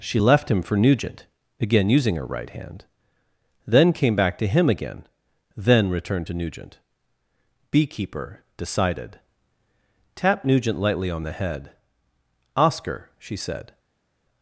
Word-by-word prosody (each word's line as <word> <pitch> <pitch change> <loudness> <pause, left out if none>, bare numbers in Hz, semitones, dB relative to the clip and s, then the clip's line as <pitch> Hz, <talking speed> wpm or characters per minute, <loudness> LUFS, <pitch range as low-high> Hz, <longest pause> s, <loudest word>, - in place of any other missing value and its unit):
She 120 - -2
left 140 +8 +4
him 100 -6 +1
for 105 +4 -2
Nugent; 125 +3 +2 0.3
again 110 -3 +2
using 120 - +3
her 65 - -7
right - - -8
hand - - -15 0.8
then 170 +4 +6
came 135 -9 0
back 95 -3 +1
to 110 - -2
him 170 - +3
again 100 - -4 0.5
then 110 -2 +4
returned 90 -1 -4
to - - -8
Nugent 85 -4 -9 0.9
beekeeper 145 -10 -2
decided - - -3 1.0
tapped 190 -6 0
Nugent 125 -7 +1
lightly 95 -3 -1
on 80 -2 -6
the 80 0 -7
head. 80 -8 -7 0.8
"Oscar!" - - 0
she - - -10
said. - - -9
105 Hz, 130 wpm, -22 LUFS, 90-130 Hz, 1.0 s, then